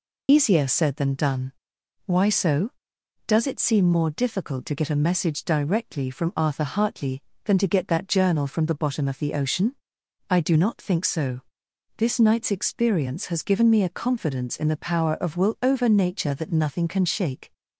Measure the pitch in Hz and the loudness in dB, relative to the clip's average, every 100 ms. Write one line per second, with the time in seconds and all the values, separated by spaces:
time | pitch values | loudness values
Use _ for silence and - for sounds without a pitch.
0 | _ _ - 294 - 170 135 - 143 139 | _ _ 2 4 6 2 2 0 0 0
1 | 139 135 143 131 131 _ _ _ _ _ | -2 0 -2 -2 -6 _ _ _ _ _
2 | - 180 202 - 170 143 208 _ _ _ | -2 0 2 0 0 0 -2 _ _ _
3 | _ _ - 214 262 - - 214 180 170 | _ _ 0 0 0 -6 0 2 4 2
4 | 160 151 240 - - 131 - 143 151 147 | 0 -2 -4 -4 -6 -8 -6 -4 -2 0
5 | 156 180 170 151 - 151 147 214 - 143 | 0 0 -2 -4 -2 -2 0 -2 -4 -6
6 | 131 - 165 - 156 143 139 202 208 - | -6 -4 -4 0 -2 -2 -4 -2 -2 -2
7 | 139 131 _ _ - 196 185 190 - 165 | -6 -6 _ _ 0 0 2 0 0 -2
8 | - 190 185 156 139 - 156 156 147 147 | 0 0 2 2 0 -2 -2 0 -2 -2
9 | 139 135 147 - 139 - 214 - _ _ | -4 -2 -4 -2 -4 0 -2 -2 _ _
10 | _ _ _ 180 160 156 196 - - 170 | _ _ _ 0 2 2 2 -2 -4 -2
11 | - - 135 127 _ _ _ _ _ - | -2 -4 -4 -6 _ _ _ _ _ -4
12 | 233 - 214 226 - 196 - - 233 190 | -2 2 4 2 -2 -4 -4 -2 0 2
13 | 127 135 - 170 - 196 233 220 185 - | -2 -6 -6 -6 -2 2 4 4 2 -2
14 | 254 247 151 131 123 - 156 156 - 170 | -2 -2 -2 -2 -6 -2 -2 -2 -2 0
15 | 160 - 175 175 196 - 254 269 247 208 | 0 0 -4 0 -2 0 0 2 2 2
16 | 180 - 147 139 156 160 151 - 170 196 | 2 -2 -4 -4 -2 0 0 -2 -2 0
17 | 180 - 165 131 - _ _ | -2 -2 -4 -4 -14 _ _